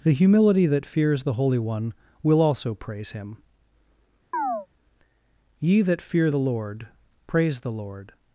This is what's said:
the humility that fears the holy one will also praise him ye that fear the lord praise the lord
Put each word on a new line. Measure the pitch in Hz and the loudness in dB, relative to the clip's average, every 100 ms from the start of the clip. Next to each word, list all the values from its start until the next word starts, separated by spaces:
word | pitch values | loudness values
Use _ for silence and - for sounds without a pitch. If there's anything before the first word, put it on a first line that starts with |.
the | 160 | 2
humility | 135 190 214 214 190 | 4 6 6 6 4
that | 170 143 | 2 0
fears | - 160 151 143 | 0 0 0 0
the | 143 | -2
holy | 117 135 123 | -2 0 0
one | 110 110 113 - _ _ | -2 -4 -6 -8 _ _
will | 151 156 | 2 4
also | 156 131 123 | 2 0 -6
praise | 107 - 104 107 | -8 -10 -12 -10
him | 110 101 107 _ _ _ _ _ _ _ _ _ 960 784 659 571 _ _ _ _ _ _ _ _ _ | -12 -14 -16 _ _ _ _ _ _ _ _ _ -6 -4 -6 -10 _ _ _ _ _ _ _ _ _
ye | 156 208 | 0 2
that | 180 175 | 0 -4
fear | - 170 160 | -2 0 0
the | 143 | 0
lord | 131 117 104 107 113 _ _ _ - | -2 -4 -8 -12 -16 _ _ _ -4
praise | 165 165 131 | -2 -2 -4
the | 127 | -8
lord | 110 101 98 98 _ _ | -8 -10 -14 -18 _ _